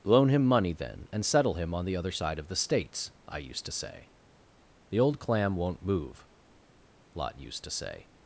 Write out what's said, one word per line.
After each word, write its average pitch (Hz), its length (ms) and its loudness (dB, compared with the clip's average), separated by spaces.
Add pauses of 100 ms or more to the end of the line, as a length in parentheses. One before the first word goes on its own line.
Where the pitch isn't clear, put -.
Loan 127 260 8
him 139 160 4
money 110 280 4
then - 380 -8
and 107 140 -2
settle 135 300 4
him 85 180 -2
on 87 120 -2
the 95 100 -2
other 90 160 -2
side 78 280 -4
of 76 80 -12
the 90 80 -8
States,' - 560 -2 (160)
I - 100 -10
used - 280 -10
to - 60 -8
say. - 380 -10 (800)
The 101 100 0
old 143 200 2
clam 104 360 0
won't 87 280 -2
move,' 87 440 -2 (880)
Lot 65 240 -6
used 58 240 -12
to - 80 -12
say." 50 380 -10 (160)